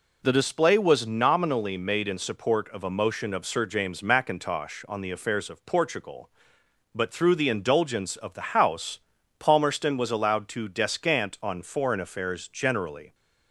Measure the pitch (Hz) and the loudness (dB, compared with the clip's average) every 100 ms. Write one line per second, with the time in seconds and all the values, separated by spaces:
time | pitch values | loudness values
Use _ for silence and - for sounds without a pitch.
0 | _ _ 131 131 131 - 160 208 185 139 | _ _ 2 4 2 4 6 6 6 4
1 | 113 113 127 170 170 127 104 92 92 104 | 4 0 2 4 2 0 -2 -4 -2 -2
2 | 101 92 - 107 - 110 101 101 92 95 | -2 -6 -8 -4 0 0 0 -8 -4 0
3 | 110 110 113 95 - 123 107 104 95 85 | 0 0 -6 -6 -4 -2 -2 -2 -4 -4
4 | 101 127 120 90 - 85 76 - - 101 | 2 2 2 -8 -4 -6 -6 -14 -10 -8
5 | 95 90 117 104 - 82 - 180 - 95 | -6 -4 -2 -2 -4 -16 -2 0 0 -4
6 | - 65 62 _ _ _ _ _ _ 110 | -12 -18 -20 _ _ _ _ _ _ -4
7 | 113 - 175 170 143 110 98 151 156 117 | -4 2 2 4 2 0 4 2 2 -2
8 | 95 - 101 - - 226 127 82 - - | -4 -8 -10 -10 -2 4 4 2 -10 -12
9 | _ _ _ _ - 151 147 - 151 135 | _ _ _ _ 4 6 4 0 -2 -2
10 | 117 110 107 107 104 120 107 92 107 - | -2 0 0 0 -2 -8 -6 -2 -2 0
11 | 131 135 101 - 107 90 - 151 135 104 | 0 0 -2 -4 -6 -6 -6 -2 0 -2
12 | 87 - 92 90 - - 131 117 85 73 | -4 -6 -6 -6 -10 -2 -2 0 -4 -10
13 | 76 _ _ _ _ | -18 _ _ _ _